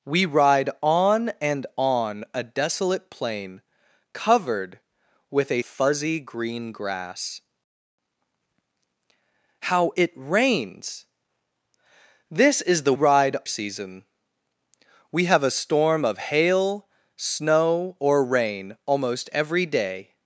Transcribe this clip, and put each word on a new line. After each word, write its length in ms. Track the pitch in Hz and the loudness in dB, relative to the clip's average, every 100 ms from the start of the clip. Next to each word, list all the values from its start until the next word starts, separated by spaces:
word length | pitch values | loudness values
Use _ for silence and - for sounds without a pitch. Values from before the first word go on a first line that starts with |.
We 200 | - 170 | 0 0
ride 460 | 185 147 139 139 135 - | 2 4 6 4 2 -2
on 500 | 156 170 190 220 233 - | 0 2 2 2 -2 -4
and 280 | 147 143 - - | -4 -4 -6 -4
on 480 | 135 123 110 104 107 | 0 0 -2 -6 -8
a 100 | 131 | -8
desolate 680 | 117 131 156 - 190 185 _ | -6 -4 -4 -2 -2 -2 _
plain 520 | - 120 107 95 95 _ _ _ _ _ | -8 -6 -6 -8 -14 _ _ _ _ _
covered 680 | - 214 233 147 107 92 90 _ _ _ _ _ | -6 2 2 2 -4 -6 -14 _ _ _ _ _
with 220 | 139 135 | -2 0
a 120 | 123 | -2
fuzzy 560 | - - 139 147 151 160 | -4 0 0 0 -2 -4
green 520 | 127 117 117 117 117 | -8 -6 -6 -6 -10
grass. 720 | 107 101 92 90 92 - - _ _ _ _ _ _ _ _ _ _ _ _ _ _ _ _ _ _ _ _ _ _ | -8 -6 -6 -8 -10 -12 -12 _ _ _ _ _ _ _ _ _ _ _ _ _ _ _ _ _ _ _ _ _ _
How 300 | - 180 170 | -2 0 2
it 160 | - 170 | 2 -2
rains! 920 | - 135 190 262 190 101 - - - _ _ _ _ _ _ _ _ _ _ _ _ _ | -2 -2 0 2 0 -4 -12 -14 -16 _ _ _ _ _ _ _ _ _ _ _ _ _
This 320 | 160 277 - | 4 4 4
is 220 | - 170 | 0 2
the 100 | 139 | 2
ride 460 | 139 147 139 139 135 | 4 6 6 4 -2
season. 600 | - - 104 98 98 92 _ _ _ _ _ _ _ _ _ _ _ | -8 -8 -8 -8 -12 -12 _ _ _ _ _ _ _ _ _ _ _
We 140 | 160 | -2
have 180 | 175 180 | 4 4
a 80 | 135 | 4
storm 540 | - - 151 156 160 | -2 0 2 4 2
of 140 | 123 101 | 0 -2
hail, 680 | - 147 170 185 196 202 _ _ _ | -2 2 2 2 0 -4 _ _ _
snow, 800 | - - - 151 156 165 170 185 - | -12 -8 -4 2 2 4 0 -4 -2
or 260 | 143 143 | 2 2
rain 520 | 127 127 110 101 95 104 - | 2 0 0 -4 -12 -12 -2
almost 420 | 139 127 123 - | 0 0 -4 -6
every 340 | 147 151 175 | -4 -2 -2
day. 460 | 170 139 95 95 98 _ | 0 -2 -2 -6 -14 _